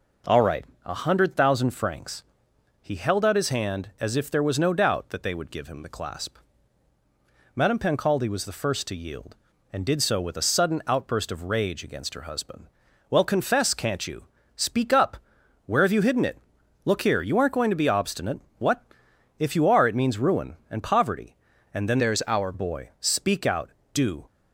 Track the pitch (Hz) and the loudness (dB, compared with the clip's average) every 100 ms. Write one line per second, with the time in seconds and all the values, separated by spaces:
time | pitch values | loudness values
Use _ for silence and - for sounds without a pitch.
0 | _ _ - 117 104 73 - _ - 113 | _ _ 4 6 6 0 -6 _ -10 -4
1 | 160 185 190 - 139 127 127 - 101 76 | 0 2 2 4 4 4 0 0 -4 -4
2 | - - _ _ _ _ _ _ - 98 | -12 -16 _ _ _ _ _ _ -10 -4
3 | 151 196 214 208 190 127 104 98 95 _ | 0 2 2 2 0 -2 0 -2 -6 _
4 | 110 123 135 151 147 135 170 180 185 82 | -2 -2 0 0 0 2 0 2 0 0
5 | - - 101 87 76 80 73 76 78 - | -4 -6 -6 -6 -8 -12 -12 -14 -14 -10
6 | 78 - - _ _ _ _ _ _ _ | -10 -10 -14 _ _ _ _ _ _ _
7 | _ _ _ _ _ - 165 233 190 147 | _ _ _ _ _ -2 0 0 0 0
8 | 151 147 120 101 101 - 143 135 - 87 | 0 0 0 -4 -8 -6 -4 -4 -6 -8
9 | 82 65 - - _ _ _ 98 95 147 | -8 -12 -14 -20 _ _ _ -6 -2 0
10 | - 104 87 80 - - 175 156 - 131 | 0 0 -2 -2 0 2 0 0 0 -2
11 | - 113 - 87 87 110 101 82 82 76 | 0 -4 -4 -8 -4 -2 -2 -6 -12 -10
12 | 67 69 76 76 - - - _ _ _ | -10 -10 -10 -10 -10 -18 -20 _ _ _
13 | _ 147 - 190 - 269 254 - 117 90 | _ 2 4 0 2 2 2 -2 -4 -4
14 | - 62 - _ _ - - 233 233 262 | -6 -10 -16 _ _ -6 -2 -2 2 2
15 | - - _ _ _ _ - 120 185 214 | 2 -4 _ _ _ _ -2 2 4 4
16 | 202 254 120 - _ _ _ _ - 196 | 2 2 -2 -4 _ _ _ _ -2 2
17 | 220 110 85 196 277 254 233 170 147 101 | 2 2 2 2 2 2 0 2 2 2
18 | - - 92 165 _ _ 120 180 _ _ | 0 -6 -6 -6 _ _ 0 0 _ _
19 | _ _ _ _ 151 170 156 233 120 110 | _ _ _ _ -2 2 6 6 4 4
20 | 131 104 147 143 64 - _ 110 - 220 | 0 2 0 0 -4 -12 _ -8 0 2
21 | 160 71 58 _ _ _ _ 104 101 127 | 2 -4 -10 _ _ _ _ -4 0 2
22 | 117 107 - 110 95 90 92 76 62 _ | 2 0 0 -2 -2 -4 -6 -6 -10 _
23 | - - 196 196 123 87 62 _ _ - | -4 -2 0 0 0 -2 -6 _ _ -2
24 | 123 76 - _ _ | 0 -2 -12 _ _